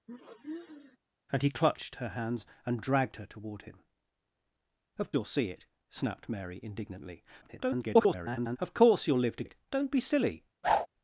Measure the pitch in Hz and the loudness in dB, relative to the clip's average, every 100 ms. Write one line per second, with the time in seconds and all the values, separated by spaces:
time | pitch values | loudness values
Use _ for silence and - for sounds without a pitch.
0 | - 247 - - 294 330 339 294 277 _ | -18 -18 -18 -14 -10 -10 -10 -18 -20 _
1 | _ _ _ 131 139 - 160 - - - | _ _ _ 0 0 2 2 2 -10 -8
2 | 117 95 113 120 - - - 120 117 135 | -8 -4 -4 -4 -6 -10 -4 -2 2 2
3 | 127 - 101 110 107 104 - 98 _ _ | 2 -4 -14 -12 -10 -10 -14 -20 _ _
4 | _ _ _ _ _ _ _ _ _ - | _ _ _ _ _ _ _ _ _ -8
5 | - 135 104 - 104 - - _ _ - | -2 -2 0 -2 -2 -6 -16 _ _ -4
6 | 123 92 - 104 90 90 110 101 101 92 | -4 -4 -6 -6 -6 -10 -10 -8 -8 -10
7 | 80 87 _ - - - 254 123 113 220 | -12 -14 _ -20 -20 -6 -2 -2 6 6
8 | 196 95 85 117 120 123 135 - 233 196 | 6 0 -4 -4 -4 -4 -6 6 6 8
9 | - 127 123 - - - _ 269 277 269 | 4 4 2 -2 -10 -10 _ -2 2 0
10 | - 294 214 - _ _ - - - _ | 2 2 2 -2 _ _ 2 2 0 _